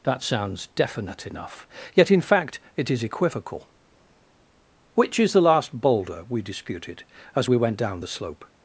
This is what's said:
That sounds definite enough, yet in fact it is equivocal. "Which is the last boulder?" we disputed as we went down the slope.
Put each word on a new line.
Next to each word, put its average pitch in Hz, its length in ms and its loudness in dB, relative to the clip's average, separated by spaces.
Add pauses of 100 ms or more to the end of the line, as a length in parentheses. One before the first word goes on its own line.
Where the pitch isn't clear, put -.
That 127 200 -2
sounds 104 440 -4
definite 107 600 -4
enough, - 400 -14 (260)
yet 180 160 6
in 190 120 6
fact 180 380 2 (160)
it 139 140 -4
is 123 140 0
equivocal. - 680 -4 (1200)
"Which 240 260 0
is 220 140 2
the 190 100 6
last 160 360 4
boulder?" 95 480 0
we 120 140 -2
disputed - 640 -10 (320)
as 127 160 2
we 123 80 6
went 113 220 0
down 98 240 -4
the 92 80 -10
slope. - 360 -12 (200)